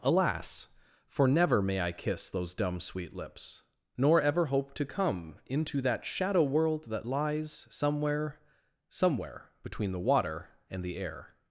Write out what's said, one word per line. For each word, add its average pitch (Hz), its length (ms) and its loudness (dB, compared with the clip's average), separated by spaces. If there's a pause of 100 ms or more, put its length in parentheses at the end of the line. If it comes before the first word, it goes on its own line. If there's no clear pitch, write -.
Alas! 143 640 0 (400)
for 139 200 4
never 143 340 4
may 98 200 2
I 90 100 0
kiss - 380 -4
those 90 240 -2
dumb 90 260 -2
Sweet 87 340 -6
lips, - 500 -10 (340)
nor 151 240 4
ever 147 240 2
hope 139 300 -2
to 147 100 -2
come 98 600 -2
Into 143 360 -2
that 120 240 0
shadow 185 380 2
world 151 420 0
that 110 200 -6
lies 151 460 -2 (180)
somewhere 147 720 -2 (480)
Somewhere 110 640 0 (100)
between - 300 -2
the 92 80 -2
water 90 500 2 (200)
and 92 140 -4
the 90 140 -4
air. 80 360 -8 (160)